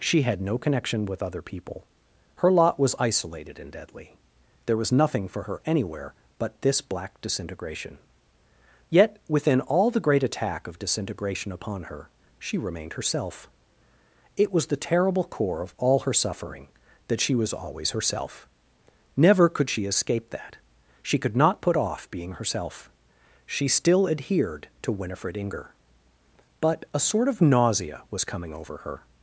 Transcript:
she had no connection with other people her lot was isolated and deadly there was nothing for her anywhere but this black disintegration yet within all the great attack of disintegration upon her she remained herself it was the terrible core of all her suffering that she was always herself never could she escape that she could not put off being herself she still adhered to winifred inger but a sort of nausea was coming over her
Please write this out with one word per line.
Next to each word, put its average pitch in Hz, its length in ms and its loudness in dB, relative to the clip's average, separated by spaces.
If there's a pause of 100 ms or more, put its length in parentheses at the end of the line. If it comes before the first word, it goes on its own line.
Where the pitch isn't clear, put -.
she 156 220 2
had 107 180 0
no 98 160 -2
connection 120 480 -2
with 95 160 -6
other 87 220 -6
people - 420 -12 (520)
her 180 140 4
lot 170 280 4
was 135 180 2
isolated 80 640 -4
and 73 100 -14
deadly 78 460 -16 (500)
there 113 120 2
was 110 160 0
nothing 127 340 2
for 92 160 -8
her 92 220 -8
anywhere 82 480 -2 (260)
but 110 220 -6
this 135 180 2
black - 420 -8
disintegration 85 760 -10 (920)
yet 202 280 6 (100)
within 143 320 4
all 180 320 0
the 226 80 0
great 143 240 4
attack 101 440 -4
of 85 120 -14
disintegration 101 720 -6
upon 95 320 -8
her 76 260 -14 (300)
she - 180 -6
remained 82 360 -6
herself - 560 -6 (880)
it 202 160 2
was 165 140 2
the 139 100 0
terrible 180 480 2
core 87 360 -2
of 92 160 -8
all 131 220 4
her 135 140 -2
suffering 71 560 -4 (400)
that 117 120 0
she 135 140 0
was 110 180 2
always 78 380 -8
herself - 560 -6 (680)
never 175 320 8
could 139 200 0
she 107 140 -2
escape 113 460 -2
that - 280 -12 (460)
she - 160 0
could 107 160 -2
not 156 260 4
put 170 140 2
off 104 340 -2
being 90 240 -8
herself - 560 -8 (560)
she - 220 -2
still 180 400 4
adhered 139 640 -2 (140)
to 117 100 -2
winifred 92 420 -6
inger 98 400 -8 (880)
but 160 320 0
a 143 80 0
sort 233 260 2
of 262 140 0
nausea 120 720 4
was 98 120 -4
coming 87 300 -8
over 78 320 -12
her 71 180 -10 (200)